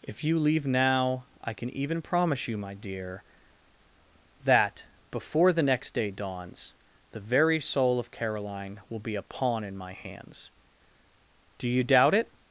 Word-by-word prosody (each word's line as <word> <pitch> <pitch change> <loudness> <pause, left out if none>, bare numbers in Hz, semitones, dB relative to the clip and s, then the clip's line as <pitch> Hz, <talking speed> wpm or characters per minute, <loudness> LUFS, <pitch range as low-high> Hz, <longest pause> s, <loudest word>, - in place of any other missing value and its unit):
If - - -11
you 160 +2 +2
leave 155 0 +2
now, 130 -1 +2 0.2
I 115 - -4
can 120 +4 -7
even 140 +6 -3
promise 175 -5 0
you, 115 -3 -3
my 100 -1 -7
dear, 95 -2 -9 1.2
that, - - +4 0.3
before 175 +4 +3
the 165 -1 +2
next 130 -2 +1
day 105 - -1
dawns, 95 -3 -8 0.4
the - - -9
very 145 +10 +3
soul 130 -4 +2
of 120 0 -7
Caroline 105 -2 -6
will 115 - -7
be 110 0 -5
a 100 - -3
pawn 120 +1 -2
in 100 -1 -9
my 90 -1 -10
hands. - - -13 1.1
Do - - -3
you 125 +1 +2
doubt 135 +5 +6
it? 225 +2 +2
125 Hz, 160 wpm, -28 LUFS, 105-140 Hz, 1.2 s, doubt